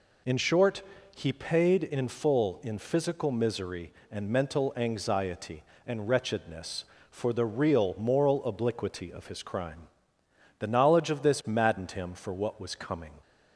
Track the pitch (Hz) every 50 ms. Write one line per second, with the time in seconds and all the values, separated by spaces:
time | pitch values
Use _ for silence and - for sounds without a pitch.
0 | _ _ _ _ _ 127 120 123 - - 165 175 196 196 190 - - - - -
1 | - - - - - 139 123 - - - 170 165 170 175 185 190 156 143 147 135
2 | 131 117 - - - 151 139 123 110 95 90 - - 113 107 101 - - - 170
3 | 156 175 165 - - 147 127 113 113 113 101 - 95 90 90 87 85 80 _ -
4 | - _ 110 104 104 101 117 131 139 139 - 151 135 131 - 123 120 117 113 104
5 | - - 104 98 98 92 87 - - - 82 80 - - - - _ 117 120 110
6 | 104 104 127 123 - - 117 98 - - 80 80 82 - - - - _ - -
7 | - _ - - - 120 113 117 117 110 101 120 147 156 147 120 101 92 90 98
8 | 107 117 131 139 143 139 139 139 - 123 101 95 117 120 113 - 104 98 - -
9 | 92 85 - 95 - - 90 - - - - 98 87 82 78 80 80 - _ _
10 | _ _ _ _ _ _ _ _ _ _ _ _ 107 104 117 123 135 151 165 170
11 | 160 160 156 139 135 147 135 - - 113 107 117 113 113 110 95 92 87 - 98
12 | 90 87 90 - - 104 92 92 101 107 - - 92 90 - - - - 95 85
13 | 82 78 73 73 _ _ _ _ _ _ _